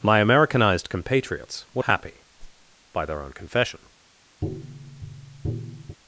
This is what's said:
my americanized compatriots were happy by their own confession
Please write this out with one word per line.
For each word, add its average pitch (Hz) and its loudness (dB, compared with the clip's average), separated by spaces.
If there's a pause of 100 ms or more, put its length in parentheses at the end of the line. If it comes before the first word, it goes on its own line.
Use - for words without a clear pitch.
my 107 6
americanized 113 4
compatriots - -4
were 127 -2
happy - -2 (680)
by 80 -2
their 76 -6
own 69 -12
confession - -2 (2250)